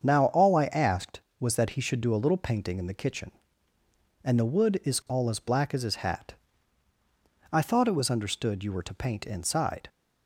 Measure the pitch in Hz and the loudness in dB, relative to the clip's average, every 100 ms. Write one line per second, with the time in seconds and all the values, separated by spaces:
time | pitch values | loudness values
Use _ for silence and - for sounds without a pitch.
0 | 131 143 135 165 196 170 143 156 127 92 | 4 4 4 4 4 4 2 2 2 0
1 | - - _ _ 123 120 113 - - 123 | -4 -18 _ _ -2 0 0 0 -4 -2
2 | 120 107 135 185 - 110 90 92 90 98 | 0 2 2 0 0 -2 -2 -4 -6 -4
3 | 139 - - _ _ _ _ _ _ _ | -6 -6 -14 _ _ _ _ _ _ _
4 | _ _ 131 120 117 175 220 196 143 131 | _ _ 0 2 4 2 2 2 0 -2
5 | - 127 120 110 - 127 143 139 120 - | -2 -2 0 -2 0 0 0 -2 -4 -2
6 | 95 - - - _ _ _ _ _ _ | -4 -4 -10 -20 _ _ _ _ _ _
7 | _ _ _ _ _ 151 151 240 240 170 | _ _ _ _ _ -2 2 2 2 2
8 | 127 117 104 - 117 101 101 92 - 98 | 0 -2 -2 -4 -4 -2 -4 -6 -8 -8
9 | - 104 - 95 87 160 156 - - _ | -6 -6 -6 -6 -2 -2 -2 -6 -14 _
10 | _ _ | _ _